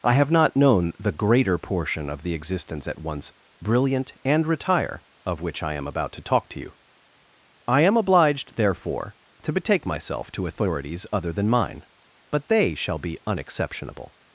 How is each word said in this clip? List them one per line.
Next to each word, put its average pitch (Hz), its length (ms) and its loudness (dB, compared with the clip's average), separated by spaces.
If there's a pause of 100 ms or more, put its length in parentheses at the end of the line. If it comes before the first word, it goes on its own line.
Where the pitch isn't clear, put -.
I 123 100 4
have 139 180 4
not 160 240 4
known 107 440 4
the 104 120 0
greater 104 460 2
portion 80 520 -4
of 71 140 -8
the 85 100 -2
existence 80 540 -6
at 73 120 -8
once 78 340 -8 (280)
brilliant 131 520 0 (120)
and 156 220 2
retire 160 560 -2 (220)
of 82 160 -4
which 82 200 -4
I 76 140 -2
am 71 120 -6
about 71 260 -4
to - 80 -14
talk - 280 -2
to - 100 -12
you: - 180 -12 (920)
I 131 140 4
am 202 160 4
obliged, 175 580 2
therefore, 87 600 0 (280)
to 156 80 -2
betake 185 340 0
myself 71 480 -4
to 92 140 -4
authorities 82 640 -2
other 85 200 -2
than 101 160 0
mine; 117 380 0 (440)
but 147 180 -2
they 185 260 2
shall 78 240 -4
be 78 280 -6
unexceptionable. - 880 -6 (180)